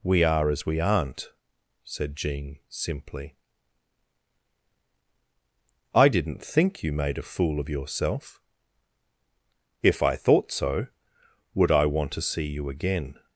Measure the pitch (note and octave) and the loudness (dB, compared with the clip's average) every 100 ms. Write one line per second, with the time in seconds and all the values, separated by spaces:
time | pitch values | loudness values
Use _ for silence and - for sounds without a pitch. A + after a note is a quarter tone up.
0 | F2+ F#2 D#2+ D#2 D2+ D2 - D#2+ F2 G#2 | 2 4 4 4 2 0 -2 -2 2 0
1 | C#2 - - _ _ _ _ _ - - | -2 -8 -16 _ _ _ _ _ -16 -8
2 | D2 C#2+ D#2 C#2+ C#2+ C#2+ _ - - D2 | -8 -4 -6 -6 -8 -14 _ -8 -6 -6
3 | - C#2 D2 _ _ _ _ _ _ _ | -8 -12 -12 _ _ _ _ _ _ _
4 | _ _ _ _ _ _ _ _ _ _ | _ _ _ _ _ _ _ _ _ _
5 | _ _ _ _ _ _ _ _ _ - | _ _ _ _ _ _ _ _ _ 6
6 | C#3+ G#2 D2+ C2+ - - F#3+ - D#2 D2 | 6 4 -2 -8 0 2 2 0 -4 0
7 | C#2+ C#2+ - - E2+ D2 C#2+ C#2+ C#2 - | -2 -4 -8 -2 0 0 -4 -6 -4 -2
8 | D#2 A#2+ - - _ _ _ _ _ _ | -2 -2 -8 -20 _ _ _ _ _ _
9 | _ _ _ _ _ _ _ _ G2+ - | _ _ _ _ _ _ _ _ 2 4
10 | C#2+ C2+ - D#3+ - - C#2 C#2+ B2+ _ | 0 2 4 2 2 -2 -2 -2 -6 _
11 | _ _ _ _ _ F#2+ E2+ D2+ D2+ D2+ | _ _ _ _ _ 0 4 4 4 0
12 | C#2+ - - - D2+ D2 C#2+ C#2 F#2 F#2 | -4 -4 -4 -2 -4 -6 -6 -4 -2 -2
13 | C#2 - _ | -4 -14 _